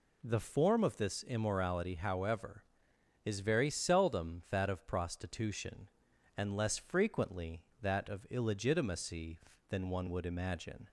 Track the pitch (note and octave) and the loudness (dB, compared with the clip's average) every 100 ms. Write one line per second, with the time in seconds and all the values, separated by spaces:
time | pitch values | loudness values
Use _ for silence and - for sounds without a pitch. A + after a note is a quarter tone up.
0 | _ _ A#2+ A2 - C#3 F3 A#3 F#3+ - | _ _ 0 0 2 4 6 6 4 2
1 | G2+ - - A#2+ A2 F#2+ F#2 F2+ F2+ E2 | -2 -2 -4 0 2 2 2 0 -2 -2
2 | G#2 F#2 G2 A2 - - _ _ _ _ | -2 0 0 -2 -4 -14 _ _ _ _
3 | _ _ - G2+ G2 A2 C#3+ - - F3+ | _ _ -6 -2 2 4 4 0 4 4
4 | F#3+ G2+ E2 E2+ - G2 G2 F#2+ - F#2+ | 4 2 -4 -8 -2 0 0 -2 -2 -2
5 | E2+ - F2+ - A2 - - - G2+ _ | -2 -6 -10 -4 -4 -4 -8 -10 -18 _
6 | _ _ _ - G2+ G2+ G#2+ - - F3+ | _ _ _ -4 -2 2 0 0 -2 2
7 | G3 - G#2+ F2+ E2 E2 _ _ G2+ G2 | 2 2 -2 -2 -6 -8 _ _ 0 0
8 | - G2 - B2 A2+ G2 A#2 E3+ A#2 F2 | 0 -8 -4 0 0 2 2 2 0 -2
9 | - E2+ E2 E2 - - _ G2+ F#2 F#2 | -4 -6 -6 -10 -16 -20 _ -4 0 -2
10 | F2+ F2+ F2 F2 F#2 F2 - - - | 0 -2 -2 -2 -2 -4 -6 -12 -14